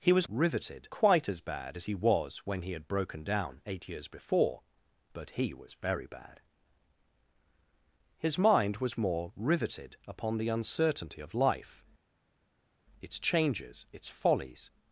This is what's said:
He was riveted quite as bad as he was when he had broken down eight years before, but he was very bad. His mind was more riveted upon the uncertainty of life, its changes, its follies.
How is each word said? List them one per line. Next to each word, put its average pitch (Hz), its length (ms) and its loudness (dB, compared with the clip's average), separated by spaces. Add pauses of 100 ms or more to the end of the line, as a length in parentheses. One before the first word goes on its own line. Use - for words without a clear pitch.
He 180 100 6
was 180 160 4
riveted 113 640 -2
quite 185 400 4
as 87 100 -4
bad 67 380 -6
as - 80 -4
he 104 100 -2
was 90 440 2
when 95 240 -4
he 92 100 -4
had 80 160 -8
broken 95 340 -2
down 90 440 -4
eight 98 220 -6
years 78 200 -10
before, 90 540 0 (520)
but 78 160 -8
he 110 240 -4
was 65 260 -16
very 82 280 -4
bad. - 320 -16 (1800)
His 160 180 0
mind 143 420 4
was 127 200 -2
more 87 380 0
riveted 113 640 -2 (100)
upon 110 300 -2
the 110 100 0
uncertainty 113 720 -2
of 80 140 -10
life, 117 480 0 (1160)
its - 180 -10
changes, 147 720 0
its - 180 -12
follies. 78 640 -2 (200)